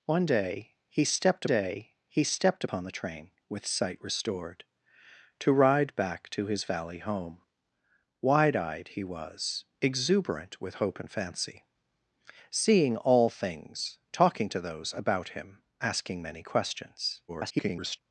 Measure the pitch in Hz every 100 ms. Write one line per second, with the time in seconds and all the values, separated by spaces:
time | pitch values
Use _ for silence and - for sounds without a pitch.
0 | - 165 170 117 92 95 113 _ _ -
1 | 143 - - - - 117 95 104 - _
2 | _ - 151 - 185 - - 95 92 -
3 | 92 80 85 _ _ 104 - - 95 -
4 | 98 - 117 95 87 87 - _ _ _
5 | - - _ _ - 135 135 143 139 -
6 | 95 85 - - 101 101 - 87 82 87
7 | 104 101 85 85 _ _ _ _ _ _
8 | _ _ 127 147 151 117 82 78 90 -
9 | 92 85 80 - - - - _ 135 131
10 | 127 202 - 78 87 - 95 - 101 -
11 | 90 - 90 90 - - _ _ _ _
12 | _ _ - - - - - 208 139 110
13 | 131 127 117 - 98 78 - - - -
14 | _ - 175 - 104 95 85 80 82 -
15 | 110 95 82 - 92 98 _ _ 117 -
16 | - 90 80 78 - 120 101 - - -
17 | - - - 82 110 - 104 87 87 -
18 | _